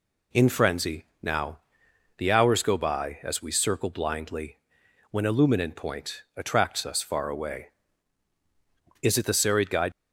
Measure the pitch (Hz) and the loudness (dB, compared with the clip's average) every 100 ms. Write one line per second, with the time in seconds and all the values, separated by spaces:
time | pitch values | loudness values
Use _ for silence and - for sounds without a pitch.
0 | _ _ _ 120 123 - 110 90 87 78 | _ _ _ 4 4 6 2 2 -4 -6
1 | _ _ - 78 73 78 _ _ _ _ | _ _ -4 -4 -4 -10 _ _ _ _
2 | _ - 90 110 120 110 - 95 80 69 | _ -4 2 4 4 2 0 0 0 -2
3 | 71 71 - - 82 - - 95 95 87 | -6 -8 -8 -8 -4 -2 -2 -2 -4 -4
4 | 78 78 78 82 76 _ _ _ _ _ | -4 -4 -6 -8 -10 _ _ _ _ _
5 | _ 104 107 113 147 107 85 - 80 71 | _ -2 0 2 4 4 0 -6 -8 -8
6 | - - _ - - 117 92 - - - | -10 -14 _ -12 0 2 2 -2 -6 -6
7 | - 76 73 73 76 67 - _ _ _ | -4 -4 -4 -6 -6 -8 -14 _ _ _
8 | _ _ _ _ _ _ _ _ _ _ | _ _ _ _ _ _ _ _ _ _
9 | 117 120 107 98 107 104 98 85 90 - | 2 2 0 0 2 2 2 0 0 -4
10 | _ | _